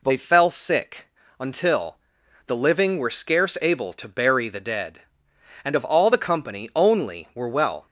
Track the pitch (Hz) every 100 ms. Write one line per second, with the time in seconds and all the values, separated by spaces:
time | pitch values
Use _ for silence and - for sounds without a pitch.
0 | 135 131 - 175 170 - - 147 - -
1 | - _ _ _ 131 - 175 131 82 -
2 | _ _ _ _ - 120 143 170 190 185
3 | 120 - - 165 185 - 165 156 98 -
4 | 110 98 123 131 113 98 101 107 85 -
5 | _ _ _ _ _ - 139 143 - 160
6 | 208 240 - 165 123 101 110 156 196 220
7 | 117 85 - 120 123 135 139 76 _